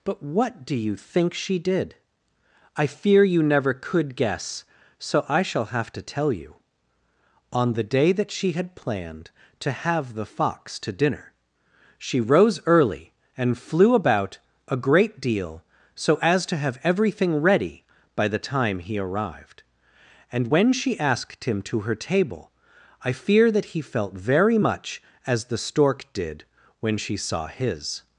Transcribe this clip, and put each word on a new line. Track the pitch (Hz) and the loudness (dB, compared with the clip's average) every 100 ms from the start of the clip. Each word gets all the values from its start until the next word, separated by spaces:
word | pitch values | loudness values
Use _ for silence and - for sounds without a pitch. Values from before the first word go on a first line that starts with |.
But | - - | -6 -6
what | 147 175 247 165 | -4 -2 -2 -4
do | 123 | -6
you | 131 107 | -4 -2
think | 98 - 175 175 | -6 -2 0 0
she | - - 185 | -2 -4 -2
did? | 180 185 92 - _ _ _ _ _ _ _ | 0 -2 -4 -10 _ _ _ _ _ _ _
I | - 151 | -4 -4
fear | - 202 196 | 0 4 6
you | 196 175 | 6 4
never | 151 147 135 | 4 4 2
could | 131 - 180 147 | -4 -2 -2 -2
guess, | 127 117 85 - - _ _ _ _ | -2 -2 -2 -8 -14 _ _ _ _
so | - 151 - | -2 -2 2
I | 151 | 0
shall | 190 139 | 0 -4
have | 107 123 110 | -2 -4 -6
to | - | -10
tell | - - 147 | -10 -4 -2
you | 95 73 - _ _ _ _ _ _ _ _ _ | -2 -8 -20 _ _ _ _ _ _ _ _ _
On | 123 123 | 0 0
the | 113 | 0
day | 101 131 160 | 0 2 2
that | 190 202 | 2 -4
she | - 190 | -4 -4
had | 160 180 | -4 -8
planned | - - 101 82 80 80 _ _ _ | -10 -6 -6 -6 -12 -16 _ _ _
to | 143 | -6
have | 120 170 170 131 | -4 -2 -4 -4
the | 110 | -8
fox | 104 - 147 - - - | -10 -4 -4 -4 -16 -10
to | - | -10
dinner, | 95 143 113 - _ _ _ _ _ _ _ | 0 0 0 -12 _ _ _ _ _ _ _
she | - 135 | -4 -2
rose | 110 151 220 165 | 4 6 6 2
early | - 170 123 73 - _ _ - | 4 4 4 0 -12 _ _ -2
and | 123 120 | -2 -2
flew | - 160 214 | -4 4 6
about | 247 147 107 98 - _ _ - | 6 4 2 0 -10 _ _ -6
a | 131 | -4
great | 135 160 214 - | 2 4 4 -2
deal | 127 104 85 82 _ _ _ | -2 -2 -4 -12 _ _ _
so | - - 151 | -4 0 2
as | 160 180 170 | 4 2 0
to | 160 | -2
have | 143 123 | -4 -2
everything | 170 180 220 - 185 | -2 2 0 2 0
ready | 151 165 190 90 73 _ _ _ | 2 2 2 0 -10 _ _ _
by | - 104 | -2 0
the | 104 | -2
time | - 135 113 92 | -4 -2 0 -2
he | 87 104 | -4 -6
arrived; | 95 98 104 78 76 - _ _ _ _ _ _ _ | -4 -4 -6 -10 -20 -20 _ _ _ _ _ _ _
and | 123 117 | -4 2
when | 156 233 | 4 4
she | 254 269 202 | 2 -2 -2
asked | 143 117 - - | 0 -2 -4 -8
him | - 101 | -4 -4
to | - 113 | -2 -4
her | 104 110 | -4 -6
table | - 190 156 82 - _ _ _ _ _ | -2 -2 -2 -6 -16 _ _ _ _ _
I | 127 | -6
fear | 131 - 208 233 | -4 2 4 4
that | 208 - | 2 -4
he | 165 | -8
felt | - 120 101 | -6 -4 -4
very | 95 98 143 208 226 | -6 0 4 4 4
much | 156 98 - - _ _ | 2 -2 -8 -14 _ _
as | - 120 | -4 -4
the | - 113 | -2 -8
stork | - - 143 131 - | -2 2 2 2 -8
did | - 82 76 _ _ _ _ | -8 -8 -10 _ _ _ _
when | 110 107 | -4 -4
she | - | -4
saw | 101 - 90 80 | -6 -4 -6 -8
his. | - 127 78 73 - _ | -6 -6 -6 -10 -12 _